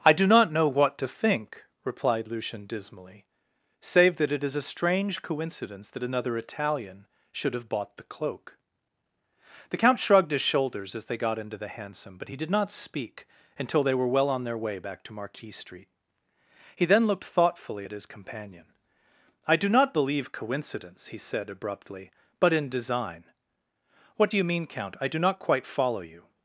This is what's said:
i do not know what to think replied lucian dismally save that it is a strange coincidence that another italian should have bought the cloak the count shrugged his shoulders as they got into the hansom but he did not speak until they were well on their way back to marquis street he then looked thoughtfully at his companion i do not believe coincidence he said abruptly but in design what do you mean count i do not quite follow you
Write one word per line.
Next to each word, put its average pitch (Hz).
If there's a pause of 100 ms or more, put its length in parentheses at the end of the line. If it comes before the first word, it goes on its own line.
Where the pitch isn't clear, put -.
i 156
do 180
not 208
know 156
what 139
to 135
think 151 (200)
replied 117
lucian 110
dismally 101 (540)
save 175
that 147
it 143
is 139
a 147
strange 185
coincidence 139
that 123
another 123
italian 113 (260)
should 135
have 120
bought 104
the -
cloak - (1120)
the -
count 240
shrugged 185
his 143
shoulders 117
as 110
they 120
got 113
into 107
the 104
hansom 101
but 92
he 135
did 151
not 202
speak - (320)
until -
they 135
were 127
well 135
on 131
their 117
way 107
back 92
to -
marquis 104
street 92 (880)
he 175
then 214
looked 202
thoughtfully 143
at 98
his 104
companion 101 (800)
i 160
do 196
not 262
believe 139
coincidence 113
he 107
said 101
abruptly 98 (260)
but 175
in 147
design 120 (880)
what 208
do 214
you 196
mean 170
count 101
i 135
do 147
not 185
quite 135
follow 123
you 85 (180)